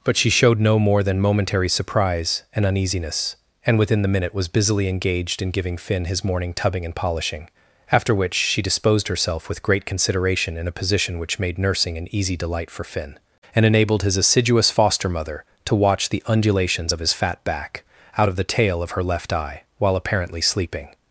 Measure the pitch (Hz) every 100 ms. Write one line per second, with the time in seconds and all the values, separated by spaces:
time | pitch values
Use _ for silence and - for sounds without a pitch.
0 | - 117 120 - 123 107 107 110 104 101
1 | 98 95 101 104 98 98 92 - 95 113
2 | 95 87 82 - _ - 98 98 95 95
3 | 80 - - - _ _ - 110 107 107
4 | 98 98 90 98 87 110 104 101 98 92
5 | 95 90 87 - 95 95 90 87 - 95
6 | 87 95 101 90 90 87 98 90 85 -
7 | 90 82 - 78 82 _ _ _ _ 123
8 | - 101 92 - - - 98 - 110 107
9 | - 92 - 80 - - - 98 - 95
10 | - 95 92 95 - 82 87 - 92 98
11 | - 87 82 - 90 90 95 90 90 82
12 | 87 107 92 87 85 85 82 - 85 92
13 | 73 - _ _ _ 117 110 110 107 107
14 | 101 95 - 127 120 117 - - 104 -
15 | 95 85 78 73 - _ - 104 101 95
16 | - 101 - 110 107 98 90 - 85 82
17 | 80 - 92 87 - 78 - - _ -
18 | - - 104 92 92 - 107 87 87 -
19 | 90 85 - 85 73 73 _ _ 101 95
20 | - 101 85 85 - 104 87 80 71 -
21 | _